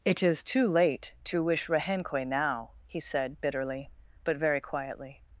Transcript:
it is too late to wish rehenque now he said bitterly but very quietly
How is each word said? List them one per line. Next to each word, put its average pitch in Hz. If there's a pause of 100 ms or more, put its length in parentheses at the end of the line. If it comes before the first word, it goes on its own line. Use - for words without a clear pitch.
it 190
is 170
too 254
late 165 (120)
to 170
wish 160
rehenque 165
now 131 (160)
he 180
said 139
bitterly 135 (320)
but 160
very 147
quietly 139 (200)